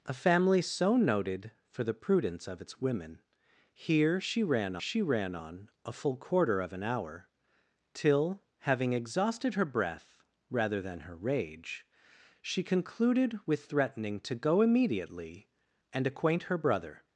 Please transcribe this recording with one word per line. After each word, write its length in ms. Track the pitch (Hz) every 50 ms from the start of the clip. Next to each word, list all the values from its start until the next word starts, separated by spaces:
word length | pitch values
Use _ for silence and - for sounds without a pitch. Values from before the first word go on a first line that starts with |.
| _
A 60 | - 131
family 500 | - - 185 170 175 185 185 190 185 170
so 340 | - - - 180 196 233
noted 540 | 254 220 139 107 104 95 95 95 95 98 113 _ _ _ _
for 140 | _ - 120
the 100 | 113 110
prudence 540 | - - - 196 180 120 92 85 85 -
of 120 | - 90 87
its 220 | 82 - - _
women" 380 | 127 131 127 95 82 82 82 82 _ _ _ _ _ _ _ _ _ _
here 480 | _ _ - - 160 151 151 156 175 190
she 240 | - - - 233 220
ran 320 | 170 135 113 104 95 90 87
she 240 | - - - 226 208
ran 320 | 156 127 110 98 92 90
on 340 | 82 80 80 85 92 107 - _ _ _
a 60 | 117
full 240 | - - - 147 131
quarter 460 | 127 - - 180 185 170 120 101 95
of 120 | 92 87 95
an 80 | 92
hour, 460 | 98 110 127 120 90 78 80 98 - _ _ _ _ _ _ _ _ _ _ _ _ _ _
till, 480 | - - 151 143 143 151 175 190 196 _ _ _ _
having 300 | - 143 135 120 127 123
exhausted 600 | 123 120 117 117 - 180 196 226 226 - - 254 185
her 120 | 190 196
breath 580 | 147 120 117 98 85 82 - - _ _ _ _ _ _ _ _ _
rather 320 | 123 120 110 104 104 101
than 200 | 90 95 90 82
her 140 | 73 85 85
rage, 680 | 82 92 123 143 131 90 78 78 80 85 - - - - _ _ _ _ _ - - - - _ _
she 220 | - - - 190 180
concluded 760 | - 185 185 175 - - - 233 240 247 254 262 233 226 208 _
with 200 | - 151 143 -
threatening 540 | - 151 147 135 127 - 113 107 107 104 98
to 140 | - - 131
go 260 | 117 - 151 165 196
immediately 880 | 226 226 233 247 254 196 117 95 85 82 85 87 82 80 85 101 - _ _ _ _ _ _ _ _ _ -
and 140 | 131 131
acquaint 360 | 131 127 - - 156 165 175 -
her 140 | - 185
brother. 460 | 170 147 143 107 95 82 78 73 - _ _ _